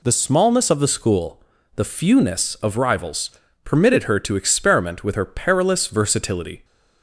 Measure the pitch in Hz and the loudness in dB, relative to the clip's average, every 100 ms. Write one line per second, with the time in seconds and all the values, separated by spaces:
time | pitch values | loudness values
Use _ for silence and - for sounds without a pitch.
0 | 123 - - 139 226 240 - 151 143 - | 0 -2 0 2 4 2 2 0 0 0
1 | 120 98 80 - _ _ _ - 104 - | 2 0 0 -12 _ _ _ -6 -6 -2
2 | 165 262 120 90 - - 110 107 127 98 | 2 4 2 -2 -6 -4 -4 -2 -2 -2
3 | 85 - - _ _ _ - 143 220 247 | -4 -8 -10 _ _ _ -2 2 4 2
4 | - 101 - 98 - - 202 160 87 87 | 2 -2 0 -4 0 0 2 2 0 -6
5 | 101 104 92 - - 185 185 185 - 107 | -4 -4 -4 -4 0 0 2 0 -2 -2
6 | 104 117 - 90 85 82 _ _ _ _ | 0 -2 -2 -6 -8 -14 _ _ _ _